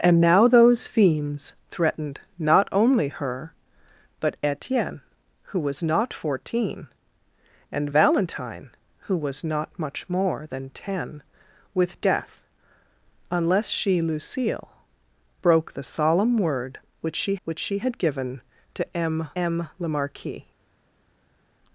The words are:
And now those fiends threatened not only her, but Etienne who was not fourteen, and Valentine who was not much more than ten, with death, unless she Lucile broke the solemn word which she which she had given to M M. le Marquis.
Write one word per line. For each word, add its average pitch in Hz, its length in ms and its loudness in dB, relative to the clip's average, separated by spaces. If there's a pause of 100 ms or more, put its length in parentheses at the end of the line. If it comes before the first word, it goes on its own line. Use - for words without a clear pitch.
And 170 160 6
now 175 280 6
those 240 400 6
fiends 151 640 2 (160)
threatened 151 520 -2 (180)
not 160 320 4
only 214 380 2
her, 135 440 -6 (680)
but 156 220 -2
Etienne 147 600 -2 (420)
who - 160 -4
was 143 240 -2
not 170 280 0
fourteen, 151 760 -4 (840)
and 147 180 -2
Valentine 143 800 0 (300)
who 185 180 -2
was 143 260 -4
not 156 340 -4
much - 300 -6
more 175 420 -2
than 135 200 -8
ten, 147 520 -6 (520)
with 180 260 0
death, - 400 0 (880)
unless 180 380 0
she 185 320 0
Lucile 165 680 -4 (720)
broke 165 320 2
the 139 100 -8
solemn 190 540 0
word 135 420 -2 (220)
which 160 140 -4
she 196 300 -2
which 160 140 -6
she 196 200 -4
had 233 200 -4
given 135 420 -2 (340)
to - 240 -4
M 160 400 -2
M. 170 300 -2 (100)
le 170 100 -4
Marquis. 147 560 -4 (1300)